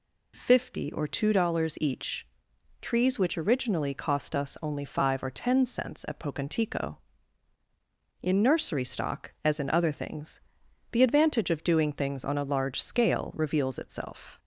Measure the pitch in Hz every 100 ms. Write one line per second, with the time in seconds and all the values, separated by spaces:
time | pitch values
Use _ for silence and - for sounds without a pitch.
0 | _ _ _ - - 247 - 160 143 -
1 | 151 - 214 202 175 165 160 - 147 127
2 | - - - _ _ _ _ - - 233
3 | 254 247 180 - 160 262 247 175 143 139
4 | - 143 - 147 143 - 151 143 139 -
5 | 135 135 131 - 247 262 254 - - 151
6 | - - 147 - 139 - 226 - - 151
7 | _ _ _ _ _ _ _ _ _ _
8 | _ _ 180 190 226 320 - 143 127 -
9 | - - - _ 156 147 139 170 170 143
10 | - 151 151 - _ _ - _ _ 233
11 | 247 285 311 247 185 160 - 165 151 -
12 | 139 139 131 143 139 139 135 - - -
13 | 220 123 69 - 156 156 131 - - -
14 | - - - -